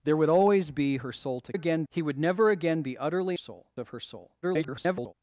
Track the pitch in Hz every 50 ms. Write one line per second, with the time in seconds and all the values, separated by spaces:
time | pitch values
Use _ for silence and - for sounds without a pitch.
0 | _ 147 151 156 156 151 160 185 196 202 202 196 175 147 131 147 143 139 139 127
1 | 120 127 120 - - 139 127 123 _ - - 180 156 170 165 160 156 - - 175
2 | 160 151 139 135 156 170 185 190 220 214 208 170 165 165 160 160 143 131 127 -
3 | 135 156 170 185 180 185 180 175 - - 104 90 _ _ _ - 120 - - 117
4 | - - - 101 87 _ _ _ - 180 185 156 160 131 135 - - 175 185 180
5 | 120 98 87 _